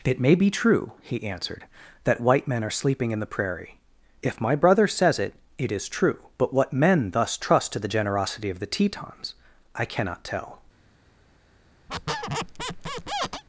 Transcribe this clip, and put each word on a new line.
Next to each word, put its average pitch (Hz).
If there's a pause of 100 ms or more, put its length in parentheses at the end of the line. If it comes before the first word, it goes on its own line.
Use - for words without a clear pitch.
"It 127
may 127
be 190
true," 196 (100)
he -
answered, 90 (380)
"that 120
white 127
men 117
are 107
sleeping 131
in 110
the 107
prairie. 87 (460)
If -
my 117
brother 185
says -
it, 101 (240)
it 117
is 98
true; - (120)
but -
what 131
men 143
thus 113
trust -
to 120
the 101
generosity 101
of 90
the 101
Tetons, - (400)
I 117
cannot 95
tell. - (2750)